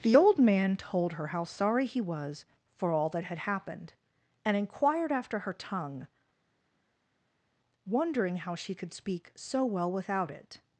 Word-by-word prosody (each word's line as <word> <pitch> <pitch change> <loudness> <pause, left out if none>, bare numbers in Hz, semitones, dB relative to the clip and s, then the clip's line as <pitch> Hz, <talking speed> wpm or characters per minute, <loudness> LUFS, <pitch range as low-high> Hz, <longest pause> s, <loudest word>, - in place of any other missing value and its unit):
The 235 +3 +8
old 390 +5 +10
man 195 -6 +6
told 180 -4 -1
her 155 -2 -5
how 170 +1 -3
sorry 215 +9 +1
he 250 +1 -3
was 150 - -5 0.3
for 180 -3 -1
all 155 0 +2
that 170 +1 -4
had 175 -3 -7
happened, 195 -1 -5 0.5
and 210 -1 +3
inquired 290 +10 +1
after 250 -5 -1
her 190 -2 -5
tongue, 145 -8 -7 1.8
wondering 235 - 0
how 175 0 -6
she 195 +3 -6
could 185 -2 -11
speak 180 -3 -7
so 265 -1 -1
well 180 -6 -1
without 190 -2 -2
it. - - -15
190 Hz, 155 wpm, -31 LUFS, 170-230 Hz, 1.8 s, old